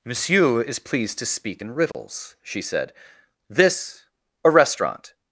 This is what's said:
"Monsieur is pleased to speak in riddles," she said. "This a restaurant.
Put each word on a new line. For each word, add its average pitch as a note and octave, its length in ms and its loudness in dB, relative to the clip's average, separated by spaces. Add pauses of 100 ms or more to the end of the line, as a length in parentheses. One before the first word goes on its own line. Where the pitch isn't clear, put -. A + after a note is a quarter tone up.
"Monsieur B2 580 0
is A#2+ 180 -6
pleased - 400 -6
to A#2+ 60 -8
speak - 380 -8
in A2+ 160 -12
riddles," - 680 -6
she - 180 -8
said. D#2 320 -4 (580)
"This - 560 0 (380)
a D#3+ 80 8
restaurant. C#3 600 2 (180)